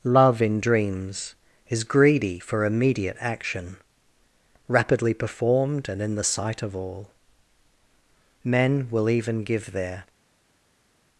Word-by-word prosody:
Love 130 -1 +6
in 110 -1 +2
dreams 100 -4 -1 0.3
is 115 -1 -1
greedy 140 -8 +4
for 110 +3 -3
immediate 110 -3 0
action, 95 -6 -5 0.9
rapidly 115 -3 +2
performed 125 +4 -1
and 95 +1 -6
in 105 0 -3
the 105 - -4
sight 110 +3 -1
of 105 -3 -6
all. 95 +1 -10 1.3
Men 130 +2 +2
will 110 -1 0
even 115 -1 -1
give 115 +2 -4
their 95 0 -6
110 Hz, 115 wpm, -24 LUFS, 100-125 Hz, 1.3 s, Love